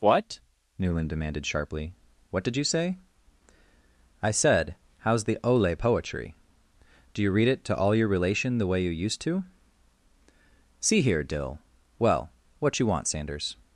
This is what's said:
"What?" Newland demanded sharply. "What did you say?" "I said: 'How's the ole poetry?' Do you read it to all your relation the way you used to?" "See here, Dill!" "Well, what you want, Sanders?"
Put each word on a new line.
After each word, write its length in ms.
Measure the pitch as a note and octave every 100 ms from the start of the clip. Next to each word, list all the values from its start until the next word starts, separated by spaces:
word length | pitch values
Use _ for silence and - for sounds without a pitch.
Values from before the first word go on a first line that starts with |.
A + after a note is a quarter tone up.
"What?" 380 | G#2 D#3 - - _ _ _ -
Newland 300 | F#2 E2 D#2
demanded 360 | D#2 D#2 D2+
sharply. 480 | D2 D#2 D2 D#2 D#2 - _ _ _
"What 120 | -
did 140 | D#3 B2+
you 60 |
say?" 340 | C#3+ E3 F3 F#3 _ _ _ _ _ _ _ _ _ _ _ _
"I 80 | G#2+
said: 440 | G#2+ D#3 G2 D#2+ - _ _
'How's 240 | A2 A#2
the 120 | G#2+ A2
ole 320 | A#2+ B2 F#2
poetry?' 580 | E2 A#2 G2 - - A1+ - _ _ _ _ _ _ _
Do 80 | -
you 80 | G2+
read 160 | G2 A#2
it 160 | C3
to 100 | -
all 180 | - G2
your 140 | A2 A2
relation 500 | F#2 F2+ G#2 B2+ A#2+
the 80 |
way 160 | F#2+ F#2
you 80 | F2+
used 320 | E2 G2+ -
to?" 220 | D#3+ F#3 F#3 _ _ _ _ _ _ _ _ _ _ _ _ _
"See 220 | - A3
here, 200 | C3 E2
Dill!" 380 | C#2 D2 C2+ D2 _ _ _ _
"Well, 320 | A2+ D2+ C2+ _ _ _
what 220 | D3 -
you 80 | A#2
want, 200 | E2 -
Sanders?" 500 | D#2 D2 D2 - - _